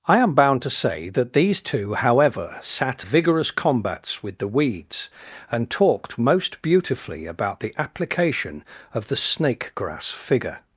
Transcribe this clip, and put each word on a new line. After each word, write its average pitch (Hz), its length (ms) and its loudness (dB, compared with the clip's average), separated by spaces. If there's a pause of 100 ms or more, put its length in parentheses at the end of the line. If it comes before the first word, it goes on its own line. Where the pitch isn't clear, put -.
I 185 100 6
am 233 160 4
bound 139 300 4
to 131 80 -4
say 85 380 -2
that 123 240 -2
these 190 280 2
two, 101 320 -4
however, 120 680 2
sat - 420 -4
vigorous 160 480 2
combats 107 720 -2
with 98 160 -10
the 101 80 -4
weeds, 110 640 -2 (400)
and 117 180 -2
talked - 480 0
most 147 460 2
beautifully 123 640 0
about 101 320 -4
the 107 180 -6
application - 880 -2 (300)
of 110 140 -4
the 135 80 0
snake - 580 0
grass 82 340 -6
figure. - 520 -2 (160)